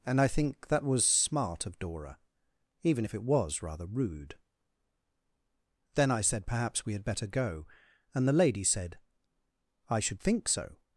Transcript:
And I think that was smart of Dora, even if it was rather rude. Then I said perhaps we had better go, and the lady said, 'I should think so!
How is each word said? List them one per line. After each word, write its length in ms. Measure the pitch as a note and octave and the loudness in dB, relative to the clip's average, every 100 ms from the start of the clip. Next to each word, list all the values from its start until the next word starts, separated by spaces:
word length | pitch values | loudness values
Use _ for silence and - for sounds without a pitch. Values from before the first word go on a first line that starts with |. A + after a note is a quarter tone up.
And 140 | - C3 | 2 4
I 80 | C3+ | 4
think 400 | - D3 - - | 4 2 -2 -2
that 140 | D3+ | 0
was 220 | C#3 C3 | 2 2
smart 640 | - E3+ - D3 G#2 E2+ G2 | 4 2 2 0 -2 -4 -8
of 120 | E2 | -8
Dora, 380 | F2+ D#2+ C#2+ - _ _ _ _ _ _ | -8 -8 -10 -14 _ _ _ _ _ _
even 220 | E3+ B2+ | 0 2
if 120 | A2 | 0
it 100 | G#2+ | -4
was 380 | A#2 C#3+ E2 - | 0 2 2 -4
rather 240 | E2+ D#2+ F2 | -6 -8 -6
rude. 500 | A#2 A#2 D2+ C#2+ - _ _ _ _ _ _ _ _ _ _ _ _ _ _ _ - | -2 -4 -4 -12 -18 _ _ _ _ _ _ _ _ _ _ _ _ _ _ _ 2
Then 160 | C#3 | 2
I 100 | A#2 | 2
said 240 | G2+ A2+ - | 0 -2 -2
perhaps 400 | A#2 A#2 - - | -2 -2 -4 -4
we 80 | |
had 100 | G#2 | -4
better 220 | G2 G2+ G#2 | -4 -4 -4
go, 400 | C3 B2 D#2+ D2+ - _ _ _ | -2 -4 -6 -12 -20 _ _ _
and 140 | C3+ C3 | 0 4
the 60 | |
lady 300 | D3 E3+ G2+ | 6 4 2
said, 360 | F#2+ G#2+ F2 - _ _ _ _ _ _ _ _ _ | -2 -2 -4 -12 _ _ _ _ _ _ _ _ _
'I 100 | A2+ | -2
should 200 | - G2+ | -2 0
think 280 | - A3+ - | 0 0 0
so! 300 | - C#2 - _ | -4 -4 -14 _